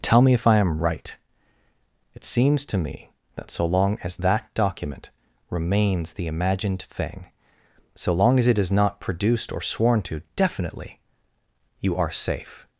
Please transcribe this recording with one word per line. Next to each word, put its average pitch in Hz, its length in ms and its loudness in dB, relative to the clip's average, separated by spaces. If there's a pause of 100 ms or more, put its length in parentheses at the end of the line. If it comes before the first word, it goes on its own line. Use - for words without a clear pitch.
Tell 117 200 4
me 131 120 6
if 120 140 2
I 113 100 6
am 87 220 0
right! 82 360 -2 (1000)
It - 80 -8
seems 139 420 2
to - 120 -2
me 73 340 -6 (240)
that - 160 -10
so 85 140 0
long 95 380 2
as - 140 -4
that 95 400 -2
document 90 560 -4 (400)
remains 90 640 0
the - 140 -6
imagined 92 560 -2
thing, 78 440 -8 (680)
so - 180 -2
long 110 260 4
as 117 80 2
it 113 120 4
is 92 120 0
not 101 300 2
produced 101 520 -2
or 85 80 -6
sworn 113 420 0
to 78 200 -6 (140)
definitely, - 640 -4 (800)
you 92 160 0
are 85 140 0
safe." - 560 -2 (140)